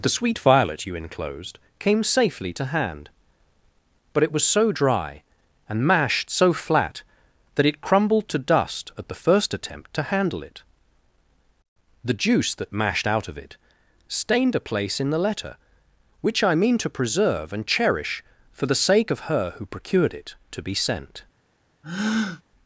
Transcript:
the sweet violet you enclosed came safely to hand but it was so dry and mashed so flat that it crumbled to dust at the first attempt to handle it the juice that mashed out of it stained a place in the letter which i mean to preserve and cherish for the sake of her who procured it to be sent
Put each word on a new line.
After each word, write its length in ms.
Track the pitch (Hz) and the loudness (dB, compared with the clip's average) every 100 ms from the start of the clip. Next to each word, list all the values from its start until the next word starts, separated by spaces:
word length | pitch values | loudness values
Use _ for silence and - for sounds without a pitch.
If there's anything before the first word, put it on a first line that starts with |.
the 80 | 147 | -2
sweet 300 | - 240 226 | 0 -2 2
violet 480 | 139 135 95 78 98 | 6 6 4 -2 -8
you 80 | |
enclosed 640 | 85 80 - 78 69 - - _ _ | -8 -8 -8 -8 -8 -14 -18 _ _
came 260 | 202 208 | 0 2
safely 500 | 214 - 220 - 92 | 2 2 2 0 -8
to 120 | - | -6
hand 440 | 135 160 110 76 73 _ _ _ _ _ _ _ _ _ _ | -4 -2 -2 -6 -16 _ _ _ _ _ _ _ _ _ _
but 100 | 151 | 0
it 80 | 156 | 0
was 120 | 151 | 2
so 280 | - 208 226 | 2 4 2
dry 500 | 160 139 110 76 71 _ _ _ _ - | 4 2 2 -2 -12 _ _ _ _ -6
and 160 | 110 | 0
mashed 460 | 143 180 131 - - | 4 4 2 0 -2
so 220 | - 185 | 2 4
flat 500 | 160 - 156 87 - - _ _ _ _ | 2 0 0 0 -8 -20 _ _ _ _
that 120 | - 143 | 0 0
it 140 | - | 0
crumbled 460 | - 196 208 220 - | 2 4 4 2 0
to 100 | 147 | -6
dust 520 | - 156 85 - - - | 2 2 2 -8 -12 -16
at 120 | - | -12
the 60 | |
first 380 | - - 196 - | -2 2 4 2
attempt 400 | - - 76 - | -6 -8 -14 -8
to 100 | - | -6
handle 380 | 143 196 190 92 | -2 0 0 -4
it 220 | 71 - _ _ _ _ _ _ _ _ _ _ _ _ _ _ | -10 -18 _ _ _ _ _ _ _ _ _ _ _ _ _ _
the 120 | 113 | -4
juice 400 | 110 208 226 - | -2 2 2 0
that 180 | - - | -4 -6
mashed 320 | 101 107 - | -2 -2 0
out 220 | 107 110 92 | 0 0 -2
of 100 | 71 | -14
it 200 | 67 - _ _ _ _ _ | -16 -20 _ _ _ _ _
stained 480 | - - 240 254 | -8 0 2 2
a 40 | 185 | 0
place 400 | - 104 101 - | -2 -4 -2 -2
in 120 | 139 | -2
the 80 | 160 | 0
letter 380 | 196 202 73 - _ _ _ _ _ _ | -2 -4 -10 -16 _ _ _ _ _ _
which 220 | 214 - | -2 2
i 120 | 202 | 2
mean 220 | 160 220 240 | 4 2 2
to 100 | - | -2
preserve 640 | - 120 131 208 90 78 | -4 -2 2 0 0 -4
and 120 | 104 | -8
cherish 580 | 107 - 233 85 - - _ _ _ | -2 0 0 0 -4 -10 _ _ _
for 100 | - | -8
the 100 | 131 | -2
sake 380 | 135 - 202 226 | 0 4 4 2
of 200 | 139 - | -4 -2
her 220 | 147 90 - | -2 -2 -6
who 80 | |
procured 480 | 104 - - 185 143 | -12 -12 0 2 2
it 220 | - - - _ | -2 -16 -20 _
to 100 | - | -10
be 140 | 92 | -6
sent 480 | 98 - 90 67 - - _ _ _ _ _ 151 185 214 220 202 156 _ _ | -4 -2 -4 -6 -18 -20 _ _ _ _ _ -12 -4 -2 0 -2 -8 _ _